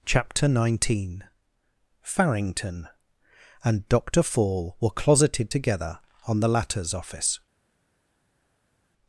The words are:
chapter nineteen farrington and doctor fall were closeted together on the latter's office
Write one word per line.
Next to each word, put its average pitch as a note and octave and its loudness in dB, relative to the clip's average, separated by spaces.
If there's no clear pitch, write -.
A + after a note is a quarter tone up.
chapter - 0
nineteen A2 0
farrington G2+ -2
and A2 0
doctor A#2+ 2
fall F#2+ -2
were A2+ 2
closeted C#3+ 2
together F2+ -2
on G#2+ 2
the A2+ 2
latter's G#2+ -2
office - -6